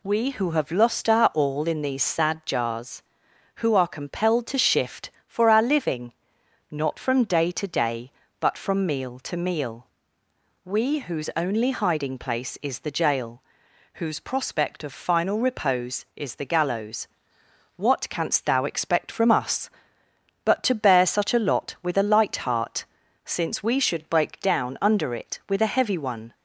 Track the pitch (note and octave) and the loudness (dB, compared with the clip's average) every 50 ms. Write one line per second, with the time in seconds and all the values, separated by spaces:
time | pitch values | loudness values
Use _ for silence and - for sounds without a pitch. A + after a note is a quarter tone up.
0 | _ G3 G3+ G#3+ A#3+ C4+ C4 - G3 F3 D#3 D#3+ C#3+ - E3 F#3+ A3 A#3 - - | _ 0 0 0 0 -2 -2 -2 -2 0 0 0 0 0 4 4 4 4 2 -2
1 | - - A3 A3+ A#3 - - D#3 C#3+ C#3 C3+ C#3+ D#3 E3 D#3+ D#3 D3 C#3+ C3+ C3 | 2 2 4 4 4 4 4 2 2 2 0 -2 -2 -2 -2 -2 -2 -4 -2 -4
2 | - - - - D#3 D#3 D#3+ D#3+ _ - D3 B2 A#2+ A#2 A2+ A2+ A#2+ - - - | -4 -4 0 0 0 0 0 -4 _ -4 -2 0 0 0 -2 -4 -8 -12 -16 -18
3 | _ _ _ _ _ _ _ _ _ _ _ - - A3+ A3 G3 F3 E3+ - E3 | _ _ _ _ _ _ _ _ _ _ _ -2 0 2 4 4 2 2 -2 -8
4 | C#3+ C#3+ - - G#3+ A3+ A3+ A#3+ A#3 - - B3+ - - - D3+ B2+ - - - | -8 -8 -4 2 2 4 4 2 0 -2 -2 0 0 2 2 0 0 -2 -8 -14
5 | - - _ _ _ _ _ - A#3 A3+ A3 A3 A3+ B3 D4 D4 - E3 C3+ A#2+ | -16 -16 _ _ _ _ _ 2 6 6 6 6 6 4 2 2 2 0 -2 -2
6 | B2 A#2+ _ _ _ _ _ _ _ _ _ _ _ _ D3+ D3 D#3 - - - | -6 -12 _ _ _ _ _ _ _ _ _ _ _ _ -4 -2 -2 -2 -2 -2
7 | - - C4 C4+ A#3 - F3+ E3 E3 F3 F3 - - F3+ - D3 A#2+ A#2 A#2 A#2 | -2 2 2 2 4 4 2 2 2 0 -2 -4 -8 -2 0 0 0 0 -2 -6
8 | A#2+ C3 _ _ _ _ _ _ - D3 - - - - G3 G3 G3 F3 C#3+ C3+ | -10 -12 _ _ _ _ _ _ -2 -2 -2 -2 -4 -2 0 0 0 0 -2 -2
9 | C3 B2+ A#2+ B2+ _ - F3+ F3 F3 F3+ F3+ D#3+ C3+ A#2 A2+ A#2 A#2+ _ _ _ | -4 -6 -8 -10 _ -8 -6 -4 -2 -2 -2 -2 -4 -4 -6 -10 -16 _ _ _
10 | _ _ _ _ _ _ _ _ _ _ _ _ _ F3+ F#3+ G#3+ A#3+ C4+ D4+ D4 | _ _ _ _ _ _ _ _ _ _ _ _ _ -4 -2 0 0 0 -2 -2
11 | A3+ E3+ E3+ D#3 D#3 - - D#3+ F3 F#3 G#3 A3 A#3+ C4+ B3 - A3 F#3 D#3+ D3+ | -2 -4 -4 -4 -4 -4 -2 -2 -2 0 0 0 0 0 0 0 0 0 0 0
12 | C#3+ C3 C3 B2 - B2+ A#2+ A#2+ B2+ - - - - C#3+ B2+ - _ D3+ C#3 D#3+ | -2 -4 -6 -6 -4 -4 -4 -4 -4 -8 -12 -8 -8 -8 -8 -6 _ -6 -2 0
13 | E3 D3+ C#3+ C3 A#2+ A#2 A#2 B2 _ _ _ _ _ _ _ _ _ _ _ - | 2 2 2 0 -4 -6 -10 -16 _ _ _ _ _ _ _ _ _ _ _ -6
14 | E3+ D#3 D#3 - _ - - C4 - - - - D3 - - - - C#3+ - - | -6 -6 -6 -8 _ -4 -4 -4 -4 -2 -2 -2 -2 -2 -4 -12 -12 -12 -12 -6
15 | - - F3 E3+ E3+ F#3 G3+ A3 A#3+ B3+ B3+ - - D3 B2+ B2 B2 B2 - - | -2 0 2 2 2 0 -2 0 0 -2 -2 0 -2 0 0 0 -2 -6 -8 -10
16 | - _ _ - D3 B2+ - - C#3+ C3 E3 E3 D3+ C#3 A#2+ A2+ A2 G#2+ A#2 - | -12 _ _ -10 -10 -10 -6 -10 -6 0 0 2 2 2 0 -4 -4 -8 -10 -12
17 | - _ _ _ _ _ _ _ _ _ _ _ _ _ _ - F#3 A#3 C4 - | -12 _ _ _ _ _ _ _ _ _ _ _ _ _ _ -2 0 0 2 0
18 | - - - - D#3+ - - - _ - C3+ C3 C3 - - - - _ F3 - | -2 -8 -4 -4 -2 -2 -2 -2 _ 0 0 0 0 -2 -4 -6 -2 _ 0 0
19 | - - - - A3+ A#3+ G#3 C3+ - - - - - - _ _ _ _ _ _ | 0 -6 -2 0 4 4 4 2 2 -2 -6 -6 -6 -12 _ _ _ _ _ _
20 | _ _ _ _ _ _ _ _ _ A3 G#3+ - - - B3+ G#3 - G3+ F#3 F3+ | _ _ _ _ _ _ _ _ _ 0 0 2 2 -2 -2 4 6 6 6 6
21 | F#3 F3+ - G#3 G3+ - - A#3+ A3 F3 C3 A#2 - - - _ - F3+ F3 G3 | 6 4 0 -2 -2 0 0 0 2 2 0 0 -2 -6 -18 _ -6 -2 0 0
22 | G3+ G#3 G#3+ G#3+ A3 - - - - B2+ A#2+ A#2 A2+ - _ - - _ _ _ | 2 4 4 4 4 2 -2 -6 -2 -2 0 0 -2 -2 _ -12 -12 _ _ _
23 | _ _ _ _ _ - - - E3+ D#3 - - - A3 B3+ C4+ - - F3 D#3+ | _ _ _ _ _ -8 -4 -2 -2 -2 -4 -4 -2 0 0 0 0 0 -2 -4
24 | - _ - D#3+ D3+ - - _ - F#3+ F3 D3 B2+ B2 C3+ - - G#3+ A3 G3 | -4 _ 2 2 2 0 -4 _ -2 0 0 0 -2 -4 -4 0 2 4 4 4
25 | D#3+ B2+ A#2+ A#2 - _ - - _ - G3 G3 A3 G#3+ - C4 B3+ G#3 G3 E3 | 2 -2 -2 -4 -6 _ -12 -14 _ -4 0 0 0 2 2 0 0 2 0 -2
26 | C#3 C3 A#2 A2 A2 A#2 _ _ | -2 -4 -4 -6 -10 -14 _ _